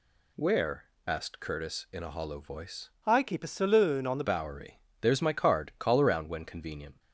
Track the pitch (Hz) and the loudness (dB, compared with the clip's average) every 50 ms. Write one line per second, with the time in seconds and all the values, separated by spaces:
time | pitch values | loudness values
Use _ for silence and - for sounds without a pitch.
0 | _ _ _ _ _ _ _ - 143 170 220 160 85 76 71 - - _ _ _ | _ _ _ _ _ _ _ -2 0 2 2 2 2 0 -4 -8 -12 _ _ _
1 | _ - 80 76 - - - _ - - 82 80 80 78 - - - _ - 87 | _ -4 -4 -2 -4 -10 -12 _ -6 -4 -4 -4 -4 -6 -8 -10 -10 _ -10 -10
2 | 85 78 76 85 80 76 73 73 78 - - 78 82 - - - - - _ _ | -8 -8 -6 -6 -6 -6 -6 -10 -10 -10 -10 -10 -10 -10 -12 -14 -14 -16 _ _
3 | _ 214 220 262 269 - - 156 - 151 - - 196 196 214 220 208 165 139 135 | _ 2 2 2 2 0 -6 -6 -6 -10 -4 -2 2 6 6 6 6 6 2 0
4 | 131 127 131 139 143 120 92 85 78 76 69 67 - - - _ _ _ _ _ | 0 -2 -2 0 0 0 0 0 -2 -6 -8 -10 -12 -16 -18 _ _ _ _ _
5 | - 113 139 135 165 156 151 - - 165 101 78 76 - - _ - 113 120 135 | 2 2 4 4 2 0 0 4 4 4 4 4 0 -6 -12 _ 2 4 4 6
6 | 143 120 85 80 78 78 82 80 82 - - 87 78 80 76 73 71 71 - _ | 6 4 4 2 -2 -4 -6 -6 -6 -8 -10 -8 -8 -8 -8 -8 -12 -14 -16 _
7 | _ _ | _ _